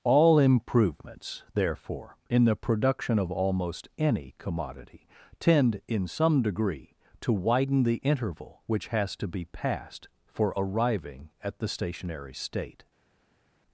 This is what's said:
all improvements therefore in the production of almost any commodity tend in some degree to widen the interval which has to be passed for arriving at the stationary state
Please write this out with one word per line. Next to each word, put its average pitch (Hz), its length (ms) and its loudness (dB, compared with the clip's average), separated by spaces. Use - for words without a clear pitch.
all 151 360 6
improvements - 1040 2
therefore 92 640 -4
in 123 180 4
the 110 100 4
production 113 640 0
of 87 120 -2
almost 92 560 -2
any 101 400 0
commodity 80 680 -8
tend 131 480 4
in 98 200 0
some 156 340 2
degree 101 540 -2
to - 100 -2
widen 127 520 2
the 117 140 2
interval 123 680 -4
which 110 220 -2
has 104 300 -2
to 104 100 -4
be 85 180 -4
passed - 640 -8
for 104 300 -2
arriving 95 760 -2
at - 160 -6
the 110 80 -4
stationary 87 680 -6
state - 520 -10